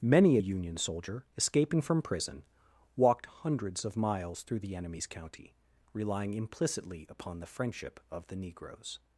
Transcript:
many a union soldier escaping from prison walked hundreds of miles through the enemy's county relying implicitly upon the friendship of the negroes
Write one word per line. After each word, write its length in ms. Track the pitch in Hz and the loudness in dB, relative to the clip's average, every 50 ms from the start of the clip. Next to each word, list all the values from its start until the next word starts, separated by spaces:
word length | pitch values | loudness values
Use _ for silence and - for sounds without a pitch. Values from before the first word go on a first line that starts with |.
| 117 | 6
many 320 | 117 135 170 196 180 135 | 8 8 8 10 10 8
a 20 | 110 | 6
union 380 | 95 95 95 92 87 85 82 | 4 2 -2 -2 -2 -4 -4
soldier 480 | 82 - - 82 85 85 - 101 123 - _ _ | -4 -4 -4 -4 -6 -6 -8 -10 -10 -12 _ _
escaping 440 | - - - - 147 151 - - 160 | -2 -2 2 4 2 2 4 2 0
from 200 | 147 - 165 160 | 2 2 0 0
prison 440 | - - 98 82 - - 71 71 - _ _ _ _ _ _ _ _ _ _ | 2 0 -2 -2 -4 -6 -8 -14 -18 _ _ _ _ _ _ _ _ _ _
walked 300 | - 123 123 120 - - | 6 6 6 6 4 -2
hundreds 580 | - - - - 160 151 123 - 98 90 - - | -18 -18 -6 -2 -2 -2 0 -2 -4 -6 -4 -6
of 140 | 107 - | -4 0
miles 460 | 110 110 107 104 95 87 87 85 - - | 2 2 2 2 0 -2 -6 -8 -10 -6
through 180 | - 120 110 | -6 -4 -4
the 160 | 104 98 95 | -4 -6 -6
enemy's 300 | 90 87 85 82 82 - | -6 -6 -8 -6 -8 -8
county 480 | - - 90 82 78 - - - - _ _ _ _ _ _ _ _ _ | -8 -10 -12 -12 -12 -16 -18 -20 -20 _ _ _ _ _ _ _ _ _
relying 420 | 107 107 104 101 98 101 101 101 | -4 -2 0 0 -2 -2 -4 -4
implicitly 680 | 110 110 110 - - 170 156 - - - - 90 80 78 - | -4 -6 -6 -4 -2 -2 -2 -2 -4 -8 -10 -12 -12 -14 -16
upon 320 | - - - 92 85 85 | -16 -14 -12 -10 -10 -10
the 60 | 82 | -12
friendship 520 | - - - 127 120 - - - 65 _ - _ _ | -12 -6 -4 -4 -4 -4 -6 -12 -12 _ -16 _ _
of 180 | - 85 85 | -12 -12 -10
the 100 | - 98 | -10 -10
negroes 600 | 95 95 87 82 - 80 - - - - - - - _ _ _ | -8 -8 -10 -12 -14 -16 -16 -16 -14 -14 -14 -14 -14 _ _ _